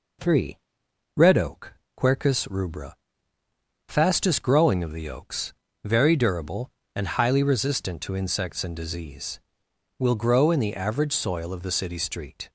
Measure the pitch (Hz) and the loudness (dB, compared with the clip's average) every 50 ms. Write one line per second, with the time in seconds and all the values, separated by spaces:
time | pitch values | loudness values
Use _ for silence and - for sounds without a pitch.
0 | _ _ _ _ - 170 170 123 78 - - _ _ _ _ _ _ _ _ _ | _ _ _ _ 0 2 2 2 2 0 -10 _ _ _ _ _ _ _ _ _
1 | _ _ _ - 160 180 180 113 85 73 - _ - - - _ _ _ _ - | _ _ _ 6 6 8 8 6 2 -2 -6 _ -18 -20 -20 _ _ _ _ 0
2 | - 127 131 - - 139 131 - - - 98 98 95 87 76 78 71 73 - _ | 2 2 2 4 2 0 0 0 -4 -4 -4 -2 -2 -4 -4 -8 -10 -10 -14 _
3 | _ _ _ _ _ _ _ _ _ _ _ _ _ _ _ _ _ _ - 151 | _ _ _ _ _ _ _ _ _ _ _ _ _ _ _ _ _ _ 0 2
4 | 156 185 175 - - 190 151 - - 123 135 151 165 147 98 90 87 80 78 80 | 2 2 2 2 0 0 0 0 2 2 4 6 6 4 4 2 0 -4 -4 -6
5 | 80 73 65 65 - _ - - - - - _ _ _ _ _ - 101 110 117 | -6 -6 -8 -10 -12 _ -10 -10 -10 -10 -14 _ _ _ _ _ -4 0 2 4
6 | 135 156 170 143 120 104 90 85 78 - 87 107 127 - _ _ _ _ _ 104 | 4 4 4 4 2 2 2 0 -6 -6 -6 -8 -8 -8 _ _ _ _ _ -6
7 | 101 92 - - 120 123 135 139 139 143 135 117 - 139 139 - - 95 87 76 | -4 -2 0 0 0 2 2 2 2 2 0 0 0 -2 -4 -4 -4 -6 -8 -6
8 | - - 95 95 95 90 - - 95 85 - - - 90 85 82 82 82 82 85 | -6 -6 -4 -4 -2 -2 -2 -4 -4 -6 -6 -6 -6 -6 -6 -6 -6 -6 -6 -8
9 | 82 76 65 65 - - - - _ _ _ _ _ _ _ _ _ _ _ _ | -8 -10 -12 -12 -12 -12 -12 -14 _ _ _ _ _ _ _ _ _ _ _ _
10 | 131 123 120 107 113 117 120 127 147 160 170 151 113 101 - 95 92 104 110 131 | 0 0 0 2 2 2 4 4 4 4 2 2 0 -2 -2 -2 -4 -2 0 -2
11 | 151 147 - - - 104 90 82 82 85 92 87 87 92 87 - 95 85 85 85 | -2 -2 -2 -4 -2 -2 -4 -4 -4 -6 -6 -6 -6 -4 -4 -4 -4 -4 -6 -6
12 | - - - 87 76 71 _ _ - - | -6 -6 -6 -8 -10 -10 _ _ -16 -14